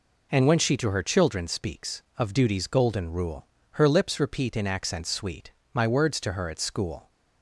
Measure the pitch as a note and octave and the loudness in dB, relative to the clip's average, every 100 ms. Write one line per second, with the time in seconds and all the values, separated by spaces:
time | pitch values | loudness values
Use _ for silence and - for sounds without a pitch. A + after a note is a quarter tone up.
0 | _ _ _ C#3 C3 E3 - C#3 A2+ F#2+ | _ _ _ 2 4 4 2 0 0 0
1 | - G3 D#3+ F#2+ E2+ - G2+ - - - | 2 2 4 2 -6 -6 -6 -8 -12 -12
2 | _ - A2 G2+ A#2+ F#2+ - C3+ B2 G#2 | _ -4 -2 2 2 2 0 2 2 0
3 | E2+ E2+ F2 C#2+ _ _ _ - D3+ D#3+ | -4 -4 -4 -6 _ _ _ 2 6 6
4 | G3 - C#3+ - B2+ A2+ G2+ F#2+ - E2+ | 2 -2 -2 -2 -2 -2 -2 -2 -4 -6
5 | E2 - G2 - - _ _ A#2+ A2+ B2+ | -6 -6 -6 -8 -16 _ _ 0 2 2
6 | D#3 - - F#2+ E2+ D#2+ - - F2+ C#2+ | 2 0 -6 -4 -6 -6 -6 -4 -4 -6
7 | _ _ _ _ | _ _ _ _